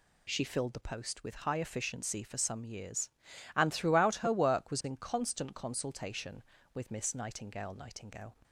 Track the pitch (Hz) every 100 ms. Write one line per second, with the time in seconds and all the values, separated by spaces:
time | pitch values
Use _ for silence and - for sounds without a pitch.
0 | _ _ - - 135 147 123 - - 120
1 | - - 123 - - 156 165 123 - -
2 | - 107 107 113 - 113 113 104 95 107
3 | - _ - - - - 156 - 170 160
4 | 202 214 233 220 139 127 - 143 135 135
5 | - 240 240 - 135 - 123 123 139 -
6 | 98 104 104 104 - - _ 127 123 107
7 | - 127 110 - 104 101 98 98 - -
8 | 107 107 107 - -